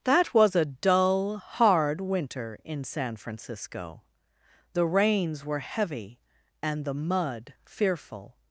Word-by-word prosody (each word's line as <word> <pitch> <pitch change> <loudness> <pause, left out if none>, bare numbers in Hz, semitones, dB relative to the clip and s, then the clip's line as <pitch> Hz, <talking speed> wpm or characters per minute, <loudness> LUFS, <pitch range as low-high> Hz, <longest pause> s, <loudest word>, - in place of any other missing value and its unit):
That 280 +6 +4
was 215 -4 +7
a 170 -3 +4
dull 185 +7 +2
hard 185 -7 +3
winter 140 - -4
in 145 -4 -7
San 125 -7 -4
Francisco; 105 -6 -10 0.7
the 175 -1 +2
rains 185 -4 +2
were 145 -2 -5
heavy, 125 - -4 0.4
and 150 -1 -3
the 140 - -3
mud 145 -5 -3
fearful. 150 - -3
155 Hz, 120 wpm, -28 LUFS, 130-190 Hz, 0.7 s, was